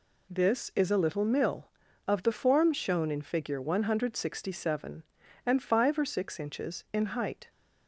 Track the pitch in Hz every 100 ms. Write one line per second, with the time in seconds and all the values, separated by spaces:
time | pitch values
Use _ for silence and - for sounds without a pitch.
0 | _ _ _ 180 180 247 - - 180 202
1 | 160 202 214 269 214 - - _ _ _
2 | - 202 226 220 254 277 330 294 - 175
3 | 160 147 - 165 147 139 135 190 214 220
4 | 247 - - - 196 180 165 151 147 147
5 | - _ - - - 262 - 226 254 302
6 | 285 - - - 147 - 117 - _ 214
7 | 208 226 190 - - _ _ _